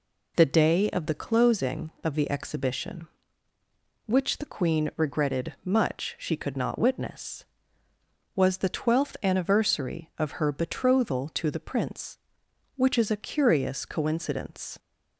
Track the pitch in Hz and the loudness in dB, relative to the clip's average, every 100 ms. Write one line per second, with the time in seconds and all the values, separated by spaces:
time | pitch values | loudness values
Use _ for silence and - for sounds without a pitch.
0 | _ _ _ - 151 165 156 170 208 185 | _ _ _ 4 6 6 4 4 2 -2
1 | 156 151 - 226 240 220 127 113 156 _ | -4 -6 0 4 4 2 -2 -4 -8 _
2 | 160 143 147 143 - 135 135 - - - | -4 -2 -2 -2 -4 -4 -2 -4 -8 -10
3 | 160 _ _ _ _ _ _ _ _ _ | -14 _ _ _ _ _ _ _ _ _
4 | - 247 262 - - - 170 156 151 - | 0 0 0 -8 -8 -2 0 2 0 0
5 | 151 156 143 131 131 - 180 214 170 - | -2 0 0 0 -4 -8 -2 0 0 -4
6 | - - - 151 143 135 120 - 247 254 | -10 -10 -4 -2 -2 -4 -4 0 0 0
7 | - - - - - _ _ _ _ _ | -8 -8 -14 -14 -20 _ _ _ _ _
8 | _ _ _ - 185 185 185 - - 240 | _ _ _ 2 2 2 -4 0 2 2
9 | 285 - 196 185 170 208 214 - 131 135 | 0 -2 0 0 2 2 2 -2 -4 -6
10 | 156 - 151 - 151 143 165 - 254 262 | -10 -6 -4 0 -2 0 -4 0 2 4
11 | 240 127 143 - 156 156 - 247 156 - | 2 -2 -4 -2 -2 -4 -4 -2 -2 -6
12 | - - _ _ _ _ _ - 262 247 | -14 -16 _ _ _ _ _ 0 2 4
13 | 214 208 - - 269 151 131 135 - - | 2 -2 -2 2 4 4 2 -6 -6 -2
14 | 151 160 - 120 73 - - - _ _ | 0 -2 -2 -4 -6 -12 -14 -16 _ _
15 | _ | _